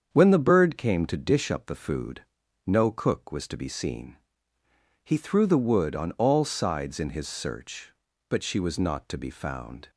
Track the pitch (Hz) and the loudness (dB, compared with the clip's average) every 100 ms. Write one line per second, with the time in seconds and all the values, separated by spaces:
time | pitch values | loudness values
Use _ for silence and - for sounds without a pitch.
0 | _ 143 196 190 131 180 180 - 120 87 | _ 6 8 6 6 6 6 2 0 0
1 | 82 76 67 139 - 73 - 71 - 69 | 0 -4 0 0 0 -6 -6 -10 -4 -4
2 | 58 64 _ _ _ _ - 104 110 110 | -6 -12 _ _ _ _ 0 2 2 0
3 | 143 87 - 73 - 60 67 - 76 58 | -2 -2 -6 -10 -8 -10 -8 -6 -6 -6
4 | 62 - _ _ _ _ _ _ _ _ | -12 -18 _ _ _ _ _ _ _ _
5 | _ 151 - 202 214 160 117 110 78 69 | _ -4 0 2 4 4 4 2 2 -4
6 | 82 - 123 147 147 - 101 78 71 67 | -6 0 2 2 0 -2 -2 -2 -6 -6
7 | 76 69 71 - 73 58 - - - _ | -6 -6 -10 -8 -8 -8 -14 -18 -18 _
8 | _ _ _ 113 - 104 87 80 90 71 | _ _ _ -6 -4 -4 -2 -2 -2 -4
9 | _ 67 65 - 71 65 58 62 - | _ -10 -10 -8 -8 -8 -12 -16 -18